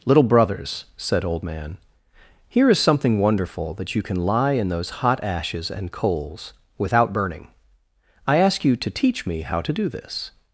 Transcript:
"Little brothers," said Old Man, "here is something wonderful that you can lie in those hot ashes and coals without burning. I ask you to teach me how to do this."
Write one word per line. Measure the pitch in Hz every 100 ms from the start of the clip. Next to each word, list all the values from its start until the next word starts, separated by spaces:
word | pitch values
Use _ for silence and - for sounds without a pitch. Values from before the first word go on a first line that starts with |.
"Little | - 147
brothers," | 117 117 104 - - - - -
said | - 92
Old | 87 82
Man, | 82 80 76 87 _ _ _ _ - _ _
"here | 233 262
is | 208
something | - 147 131 107
wonderful | 104 107 87 - 80
that | 98 92 110
you |
can | - 92
lie | 87 113 135
in | 135 98
those | 85 - -
hot | 123 131
ashes | 104 87 82 85 82
and | - 90
coals | - 110 82 73 82 - _ _ _
without | 98 117 117
burning. | 101 95 78 - _ _ _ _ _ _ _ -
I | 151
ask | 190 -
you | 143 120
to | -
teach | - 262 240 -
me | 80
how | 78 82
to | 82
do | 175 196
this." | - - - - _ _